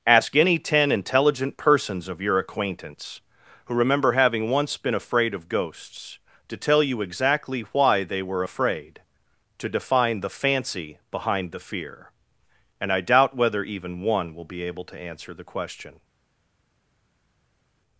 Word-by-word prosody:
Ask 115 +2 +6
any 170 +3 +6
ten 150 -2 +3
intelligent 135 +5 +2
persons 105 - +2
of 95 0 -9
your 100 -1 +2
acquaintance, 95 -6 -7 0.4
who 120 - -5
remember 130 +2 +3
having 115 -4 +3
once 145 +3 0
been - - -2
afraid 115 -3 0
of 85 -4 -11
ghosts, - - -6 0.3
to - - -9
tell 150 +1 +4
you 130 -7 -1
exactly 130 +7 -1
why 135 -8 +4
they 95 +1 -4
were 95 -1 -3
afraid, 90 - -3 0.6
to - - -5
define 120 -5 +1
the 100 - -4
fancy 125 - -2
behind 95 -3 -3
the - - -10
fear; - - -10 0.7
and 95 -1 -2
I 95 - +2
doubt 130 +7 +5
whether 115 -5 +1
even 90 -4 -9
one 95 -6 -1
will 85 0 -13
be 90 +1 -10
able 90 +1 -7
to - - -16
answer 85 -3 -12
the - - -15
question. - - -10
110 Hz, 145 wpm, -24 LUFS, 95-135 Hz, 0.7 s, Ask